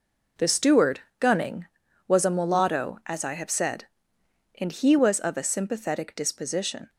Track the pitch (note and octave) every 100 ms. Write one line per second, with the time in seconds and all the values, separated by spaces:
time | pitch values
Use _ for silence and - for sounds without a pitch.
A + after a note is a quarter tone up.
0 | _ _ _ _ E3 - C#4 C#4+ C#3+ C3+
1 | _ _ B3+ F#3+ - - F3 _ _ _
2 | - F#3 F#3 F3+ F3 F3+ F#3 D3+ B2 -
3 | - E3 C#3 D#3+ E3 - E3 - - _
4 | _ _ _ _ _ - F3+ - C4 D4+
5 | A#3 G3 E3+ D3 - - G3 A3 E3+ D#3
6 | D#3+ - D3 - D3 E3+ G3 - -